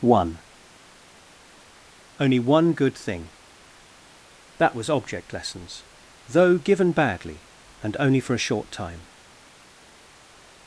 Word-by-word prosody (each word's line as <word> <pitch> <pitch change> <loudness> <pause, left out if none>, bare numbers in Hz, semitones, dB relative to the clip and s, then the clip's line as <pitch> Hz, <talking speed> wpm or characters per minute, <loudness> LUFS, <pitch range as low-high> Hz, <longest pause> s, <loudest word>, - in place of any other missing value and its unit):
One, 90 -10 +3 1.8
"Only 130 -3 +3
one 155 +7 +4
good 140 -3 0
thing; 80 -2 -9 1.3
that - - +3
was - - -7
object - - -4
lessons, - - -10 0.4
though 180 +2 +5
given 190 -2 +2
badly 90 - -2 0.3
and 105 - -5
only 135 -2 +3
for 125 - -3
a 115 - -1
short 105 - -4
time." 85 -4 -12
130 Hz, 100 wpm, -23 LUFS, -, 1.8 s, though